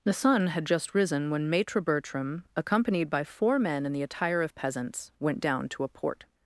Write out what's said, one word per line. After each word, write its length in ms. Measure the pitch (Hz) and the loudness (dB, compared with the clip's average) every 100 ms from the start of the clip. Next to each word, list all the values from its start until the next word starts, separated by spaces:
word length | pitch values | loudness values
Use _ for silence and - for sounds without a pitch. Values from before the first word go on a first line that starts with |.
The 100 | 208 | 0
sun 340 | 190 262 254 185 | 2 4 4 2
had 180 | 160 | 0
just 300 | 156 170 - | 0 0 2
risen 340 | 202 185 143 147 | 2 2 2 0
when 180 | 151 151 | 0 2
Maitre 320 | 170 214 214 | 0 0 -2
Bertram, 680 | 160 147 - 139 135 160 - | 0 0 -2 -4 -4 -6 -6
accompanied 520 | - - 214 240 180 156 | -6 0 2 2 0 0
by 160 | 147 | -2
four 360 | 147 - 220 277 | -4 0 2 2
men 260 | 202 143 | 2 0
in 80 | 143 | -2
the 80 | 143 | -2
attire 400 | 143 - 170 175 | -4 -2 -2 0
of 140 | 160 | -2
peasants, 560 | - 135 135 123 - - _ | -2 -4 -4 -6 -8 -14 _
went 200 | 151 - | -2 0
down 300 | 151 131 135 | 0 0 -4
to 140 | - | -4
a 40 | 135 | -6
port. 380 | - - - - _ | -4 -6 -6 -16 _